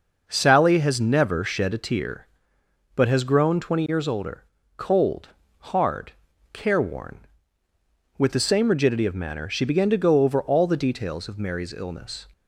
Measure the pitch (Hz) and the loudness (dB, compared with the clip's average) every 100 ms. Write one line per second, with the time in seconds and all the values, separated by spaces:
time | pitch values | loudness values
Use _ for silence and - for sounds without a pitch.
0 | _ _ _ - 143 135 170 175 147 127 | _ _ _ 0 6 6 6 4 2 0
1 | 113 143 120 85 95 - 95 110 - 110 | 2 2 2 0 -4 -2 -2 -4 -4 -4
2 | 62 - _ _ _ _ _ _ _ - | -4 -10 _ _ _ _ _ _ _ 0
3 | 120 131 127 143 151 170 - 165 156 160 | 2 2 2 2 4 0 -2 -2 0 -2
4 | 151 110 87 - _ _ _ - - 190 | -2 -4 -6 -12 _ _ _ -16 0 2
5 | 120 - - _ _ _ - 190 135 53 | 2 -2 -14 _ _ _ -6 0 0 -2
6 | - _ _ _ _ - 214 196 98 67 | -14 _ _ _ _ -6 -2 0 -2 -6
7 | 50 - _ _ _ _ _ _ _ _ | -12 -18 _ _ _ _ _ _ _ _
8 | _ - 135 127 - 202 233 160 135 117 | _ -2 0 0 0 0 2 2 2 2
9 | 107 92 82 76 76 - 135 151 196 214 | -2 -2 -8 -8 -8 -4 -2 0 2 2
10 | 175 147 135 135 - 147 175 160 131 123 | 4 4 4 0 0 0 2 0 -2 -4
11 | 92 78 104 104 104 87 90 - 92 78 | -6 -8 -10 -8 -6 -6 -8 -10 -10 -10
12 | - - - _ | -12 -16 -16 _